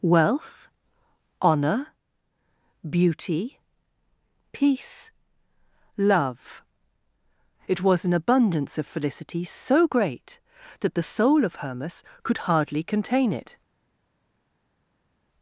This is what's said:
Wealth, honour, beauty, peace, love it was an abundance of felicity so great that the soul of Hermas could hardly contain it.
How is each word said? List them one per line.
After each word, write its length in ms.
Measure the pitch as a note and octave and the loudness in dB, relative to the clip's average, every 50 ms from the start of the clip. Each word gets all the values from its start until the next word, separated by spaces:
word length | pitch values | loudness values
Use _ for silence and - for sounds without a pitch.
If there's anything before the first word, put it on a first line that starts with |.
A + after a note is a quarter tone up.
Wealth, 640 | - E3 F3 - D#3 F3+ B3 D4+ - - - - - _ _ _ _ _ _ _ _ _ _ _ _ _ _ _ | 4 4 4 4 4 4 0 -2 -6 -12 -20 -20 -20 _ _ _ _ _ _ _ _ _ _ _ _ _ _ _
honour, 520 | - E3+ D#3 D3 C#3+ D3 F#3+ B3 C#4+ - _ _ _ _ _ _ _ _ _ _ _ _ _ _ _ _ _ _ - D#3 | 2 2 2 4 2 0 0 -2 -4 -8 _ _ _ _ _ _ _ _ _ _ _ _ _ _ _ _ _ _ -12 -4
beauty, 680 | D#3 F3 F3+ F3 D#3 - - - E3 D#3 G#3 C4 _ _ _ _ _ _ _ _ _ _ _ _ _ _ _ _ _ _ _ _ | 0 2 2 2 2 -2 -4 -4 -4 -4 -4 -6 _ _ _ _ _ _ _ _ _ _ _ _ _ _ _ _ _ _ _ _
peace, 600 | - - C#4 C#4+ C4+ - - - - - - - _ _ _ _ _ _ _ _ _ _ _ _ _ _ _ _ _ | -4 0 2 2 2 0 -4 -10 -10 -10 -10 -12 _ _ _ _ _ _ _ _ _ _ _ _ _ _ _ _ _
love 680 | - G3 G3+ G3+ F3 C#3+ C3 A#2+ _ - - - - _ _ _ _ _ _ _ _ _ _ _ _ _ _ _ _ _ _ _ _ _ - | 0 2 4 4 2 2 -2 -4 _ -18 -20 -20 -20 _ _ _ _ _ _ _ _ _ _ _ _ _ _ _ _ _ _ _ _ _ -4
it 100 | F#3+ F3+ | -4 0
was 220 | F3+ G3 F#3 E3+ - | 2 2 2 2 2
an 80 | F3+ | 0
abundance 680 | F3 E3+ E3 - B3+ C4+ A#3+ G3+ E3 D#3 C#3+ D3 - | 0 0 2 2 4 4 4 2 2 -2 -2 -4 -6
of 80 | - D3 | -6 -6
felicity 600 | - - D3 C#3 C#3+ - - C#3+ - - E3+ F3 | -6 -6 -4 -4 -4 -6 -6 -14 -8 -8 -8 -6
so 420 | - - - - - B3+ D#4+ F4 | -6 -6 -6 0 2 2 2 2
great 540 | D#4 - B3 G#3 D#3 B2 - _ - - _ _ _ _ - - - - _ | 2 2 0 0 -2 -4 -8 _ -20 -20 _ _ _ _ -20 -20 -20 -12 _
that 120 | - C#3+ _ | -6 -2 _
the 80 | F3 | -2
soul 440 | E3 - - - G#3+ C4 D4+ D#4 B3 | -2 -2 0 2 2 4 4 4 2
of 100 | E3+ - | 0 -4
Hermas 480 | - - C3+ B2+ B2 C3 F3 - - - - - - | -6 -8 -8 -6 -6 -8 -6 -8 -10 -12 -14 -20 -10
could 180 | _ - A3 - | _ -4 -4 -2
hardly 440 | - - E3+ D#3+ F#3+ - D3 D3+ E3 | 0 0 2 2 2 0 -4 -6 -4
contain 480 | - G#3 G#3 G3+ - B3 C4+ C4+ A3+ | -2 -4 -4 -2 0 0 0 0 0
it. 240 | D3+ A#2 - - - _ _ _ _ _ _ _ _ _ _ _ _ _ _ _ _ _ _ _ _ _ _ _ _ _ _ _ _ _ _ _ _ _ _ _ _ _ | -2 -4 -8 -14 -20 _ _ _ _ _ _ _ _ _ _ _ _ _ _ _ _ _ _ _ _ _ _ _ _ _ _ _ _ _ _ _ _ _ _ _ _ _